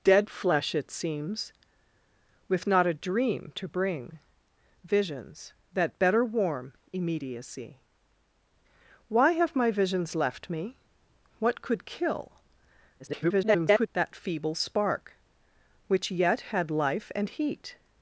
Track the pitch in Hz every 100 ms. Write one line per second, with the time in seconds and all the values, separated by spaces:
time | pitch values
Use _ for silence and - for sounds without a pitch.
0 | - 190 208 - 185 151 - 160 - -
1 | 165 151 151 214 - _ _ _ _ _
2 | _ _ _ _ _ 180 - 190 175 156
3 | 180 202 254 151 - - 190 185 190 156
4 | 120 160 _ _ _ _ _ _ - 208
5 | 190 139 78 80 - _ _ 185 160 _
6 | 180 214 240 220 185 139 127 _ _ 185
7 | 170 160 135 120 123 - 113 - _ _
8 | _ _ _ _ _ _ _ _ - -
9 | _ 220 294 330 339 262 233 202 190 185
10 | 165 165 139 - - 160 202 - _ _
11 | _ _ _ _ 220 - - 220 - -
12 | 339 - - - _ _ _ _ _ _
13 | - 147 170 196 214 196 160 208 233 185
14 | 160 - - 160 156 160 - 214 208 -
15 | - _ _ _ _ _ _ _ _ 190
16 | - 180 175 226 - 202 160 156 143 170
17 | - - 196 - 302 - - - _ _